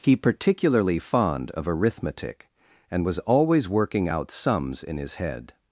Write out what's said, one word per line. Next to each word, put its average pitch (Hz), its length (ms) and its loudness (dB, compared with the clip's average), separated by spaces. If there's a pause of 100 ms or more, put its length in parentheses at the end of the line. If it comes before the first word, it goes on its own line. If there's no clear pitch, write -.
He 131 140 6
particularly 131 800 2
fond 80 540 0
of 76 160 -6
arithmetic, 82 840 -4 (400)
and 87 160 -2
was 85 140 -2
always 143 500 2
working 101 400 0
out 80 240 -4
sums 69 500 -4
in 80 160 -8
his 71 180 -8
head. 64 400 -8 (180)